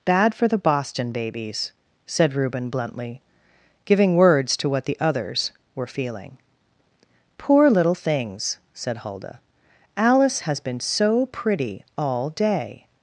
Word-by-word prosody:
"Bad 195 +5 +4
for 235 +1 +2
the 225 -1 +1
Boston 140 - -1
babies," 115 -2 -5 0.3
said 160 -4 +2
Reuben 130 -2 -3
bluntly, 120 -1 -7 0.6
giving 200 -3 +4
words 165 -8 +6
to 145 - -2
what 135 -2 -2
the 145 - -3
others 155 -4 -1 0.2
were 125 -2 -6
feeling. 125 -1 -8 1.0
"Poor 290 +1 +6
little 175 -6 +4
things!" 135 - -3
said - - -6
Huldah, - - -12 0.6
"Alice 260 +4 +4
has 150 -4 -4
been 125 -1 -6
so 215 - +2
pretty 185 - -3
all 135 -2 -2
day." 160 - -3
145 Hz, 130 wpm, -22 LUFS, 125-200 Hz, 1.0 s, words